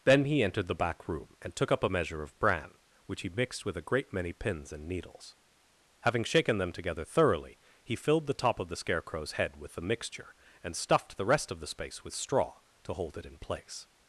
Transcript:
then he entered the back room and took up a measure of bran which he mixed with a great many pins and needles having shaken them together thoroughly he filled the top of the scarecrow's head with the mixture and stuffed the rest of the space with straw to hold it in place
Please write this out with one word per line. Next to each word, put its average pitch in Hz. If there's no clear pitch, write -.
then 139
he 143
entered 98
the 92
back 85
room -
and -
took -
up 131
a 110
measure 85
of 73
bran 92
which -
he 98
mixed 120
with 90
a -
great -
many 87
pins 80
and 76
needles -
having 117
shaken 143
them 90
together 82
thoroughly 85
he 117
filled 151
the 135
top -
of 90
the 85
scarecrow's 80
head -
with 73
the 85
mixture -
and 98
stuffed -
the 98
rest 139
of 85
the 76
space -
with -
straw -
to 92
hold 85
it -
in -
place -